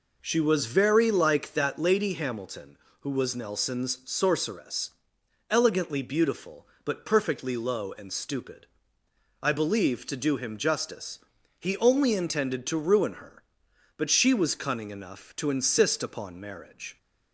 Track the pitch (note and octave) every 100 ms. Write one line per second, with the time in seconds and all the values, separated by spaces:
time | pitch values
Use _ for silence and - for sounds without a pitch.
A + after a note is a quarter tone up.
0 | _ _ - E3 D3+ D#3 A2+ C#3 G#3 A3
1 | A3+ G3 D#3 D3+ - D3+ C#3+ C#3+ E3+ G3
2 | G3+ D3+ C#3+ A2 F#2 - C#2+ C#2+ _ _
3 | C#3+ C3+ B2+ A#2+ G#2+ G#2 - B2 B2+ -
4 | - - F#3+ E3 - F2+ - - - _
5 | _ _ _ _ _ A3+ A#3+ F#3 E3+ C#3+
6 | A#2+ D3 D#3 - F2 D2+ _ _ - -
7 | - G#3+ - C#3+ C3 B2 A#2+ A#2+ G2 G2
8 | G2 - - C3+ - - _ _ _ _
9 | _ _ _ _ C#3+ C#3+ D#3 A3 D#3+ A#2
10 | - C3+ C#3+ C#3+ A#2+ G#2+ C#3 D3+ - D#2+
11 | - - _ _ _ _ F3+ G3 A#3 C4+
12 | C4+ G3+ E3+ D3+ C3+ B2+ B2 D#3+ D3+ G#3
13 | C#3 F#2 - - _ _ _ _ _ -
14 | D3+ - B3+ B3 D#3+ - C#3+ A#2+ G#2+ G2+
15 | F#2 F#2+ - - D3 C3+ B2+ - G3+ -
16 | - - G2 F2 G2+ F#2 D#2 - - -
17 | _ _ _